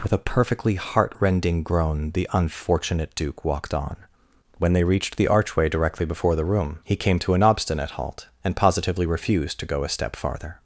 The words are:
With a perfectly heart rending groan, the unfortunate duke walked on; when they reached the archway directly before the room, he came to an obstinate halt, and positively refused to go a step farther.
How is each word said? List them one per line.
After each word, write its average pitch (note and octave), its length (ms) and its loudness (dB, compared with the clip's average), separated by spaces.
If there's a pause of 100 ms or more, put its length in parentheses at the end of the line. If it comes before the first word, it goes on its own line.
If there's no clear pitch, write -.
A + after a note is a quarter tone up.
With - 100 0
a G2+ 40 2
perfectly A#2 580 0
heart - 440 0
rending F2+ 420 2
groan, D#2 500 0
the F2+ 220 -2
unfortunate E2+ 800 0
duke - 320 -6
walked D2 280 -2
on; D2 240 -4 (600)
when F2 160 2
they F2+ 100 4
reached F#2 320 2
the G#2 120 2
archway E2 420 2
directly D#2+ 360 0
before E2 300 0
the D#2 100 0
room, E2 380 -2
he - 120 0
came F2+ 240 2
to - 160 0
an F#2 80 4
obstinate D#2+ 480 2
halt, - 360 -10 (160)
and F#2 120 -2
positively F#2 500 2
refused E2 540 -2
to - 60 -8
go C#2+ 180 -2
a C#2 60 -6
step - 260 -6
farther. - 500 -6